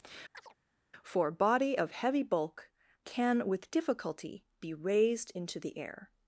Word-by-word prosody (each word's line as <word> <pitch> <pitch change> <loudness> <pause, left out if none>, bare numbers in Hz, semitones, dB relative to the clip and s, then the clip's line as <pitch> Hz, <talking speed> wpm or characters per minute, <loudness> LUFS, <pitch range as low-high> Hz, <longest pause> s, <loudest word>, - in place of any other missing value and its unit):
For 175 -5 0
body 250 - +3
of 165 -1 0
heavy 265 +4 +1
bulk 165 -11 -2 0.3
can 245 -3 +1
with 190 +1 -3
difficulty 255 - -3 0.2
be 160 -1 -7
raised 215 +7 +2
into 175 -2 -6
the - - -8
air. - - -11
205 Hz, 125 wpm, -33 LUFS, 170-245 Hz, 0.3 s, body